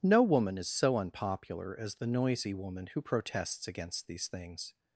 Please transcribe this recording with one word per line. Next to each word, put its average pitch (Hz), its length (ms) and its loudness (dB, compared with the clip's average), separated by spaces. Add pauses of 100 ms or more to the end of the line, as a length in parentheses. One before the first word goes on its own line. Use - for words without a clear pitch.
No 214 200 8
woman 117 340 4
is 90 100 -4
so 131 300 4
unpopular 95 800 -4
as 107 160 -6
the 117 120 -4
noisy 120 480 0
woman 92 320 -8
who - 140 -6
protests - 680 -4
against 87 400 -8
these 87 200 -6
things. 87 460 -10 (220)